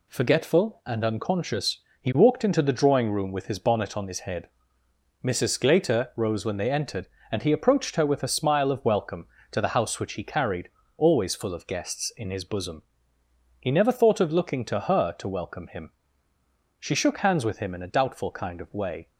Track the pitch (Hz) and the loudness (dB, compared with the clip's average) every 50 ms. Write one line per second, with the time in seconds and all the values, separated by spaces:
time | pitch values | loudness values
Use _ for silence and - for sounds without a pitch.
0 | _ _ - - 131 123 139 131 - - - 165 208 226 - - _ 131 120 110 | _ _ -4 -2 2 4 4 2 2 2 2 2 2 2 -4 -12 _ -6 -2 0
1 | 113 113 110 110 - - 190 180 156 - - 101 - - - - _ _ _ _ | 0 0 -2 -2 -2 -2 -2 -2 -2 -2 -4 -2 -2 -4 -4 -6 _ _ _ _
2 | _ 127 123 135 196 247 247 - - 208 175 165 147 139 127 - 143 139 139 131 | _ 0 6 8 6 6 6 4 -2 0 2 2 2 2 2 4 4 6 6 4
3 | 117 107 104 101 98 95 95 95 - - 107 95 _ 123 117 113 104 - - 107 | 2 2 0 -2 -2 -2 -4 -6 -6 -6 -8 -2 _ 2 2 2 0 -4 -4 -8
4 | 98 95 90 - - 98 90 85 - _ _ _ _ _ _ _ _ _ _ _ | -6 -6 -8 -10 -8 -6 -8 -8 -8 _ _ _ _ _ _ _ _ _ _ _
5 | _ _ _ _ - 127 123 - 127 107 - - - 127 160 190 - - 117 117 | _ _ _ _ -4 -4 0 0 0 -2 0 2 4 4 4 4 4 2 0 0
6 | 127 - _ - 113 107 110 104 92 113 101 98 101 120 139 151 151 - - 95 | 0 -2 _ -2 0 0 0 0 -2 -4 -2 -2 -2 0 0 -2 -4 -4 -6 -8
7 | - _ _ _ _ _ - 110 - 151 151 156 - 240 277 285 - - - - | -8 _ _ _ _ _ -6 -2 0 0 0 4 4 4 4 4 0 -2 0 0
8 | 156 143 143 - - 123 - - - 147 147 143 139 135 135 120 - 117 107 101 | 2 2 0 -2 -2 -4 -4 0 0 2 2 2 2 0 -2 0 2 2 2 2
9 | - - 98 85 80 _ _ _ _ _ - - 101 98 - 123 110 - - - | 0 -4 -12 -12 -12 _ _ _ _ _ -4 -2 -2 0 0 0 0 0 -4 -6
10 | 110 - - - 104 - - 156 131 110 92 90 92 - _ _ _ _ _ - | -6 -6 -6 -10 -10 -6 -4 -2 -2 -2 -4 -4 -8 -12 _ _ _ _ _ 2
11 | 147 165 165 127 117 110 - - - 101 90 80 - - 95 90 87 - - - | 4 4 4 4 2 -2 -4 -6 -6 -6 -6 -6 -8 -8 -8 -6 -6 -8 -10 -8
12 | - - - - 113 92 95 95 90 _ 110 101 90 87 80 76 _ _ _ _ | -8 -10 -8 -8 -8 -6 -6 -6 -6 _ -4 -4 -4 -6 -10 -12 _ _ _ _
13 | _ _ _ _ _ _ _ _ _ _ _ _ - 127 135 170 214 240 233 - | _ _ _ _ _ _ _ _ _ _ _ _ -4 0 2 4 2 2 4 6
14 | 233 220 208 - 190 151 156 180 170 - 147 131 113 - 113 101 - - 185 185 | 4 4 6 4 0 0 0 -2 -2 -2 -6 -6 -4 -4 -4 -4 0 0 2 2
15 | 104 85 87 - - 101 92 90 85 - - 92 85 82 - 90 80 - _ _ | 2 0 -4 -8 -8 -6 -4 -4 -6 -6 -10 -14 -14 -12 -12 -14 -14 -14 _ _
16 | _ _ _ _ _ _ _ _ _ _ _ _ _ _ _ _ - - 147 - | _ _ _ _ _ _ _ _ _ _ _ _ _ _ _ _ -4 -2 -2 2
17 | - 294 - - - 196 185 156 117 110 95 - 107 92 90 87 90 90 - 135 | 2 2 0 2 0 2 2 2 0 -2 -2 -2 -6 -6 -6 -8 -10 -2 0 0
18 | 135 127 - - 101 95 - - 104 92 87 85 92 _ - 104 101 92 78 80 | 0 0 -2 -6 -8 -8 -6 -6 -8 -8 -8 -10 -14 _ -6 -6 -4 -4 -6 -8
19 | 85 _ _ | -12 _ _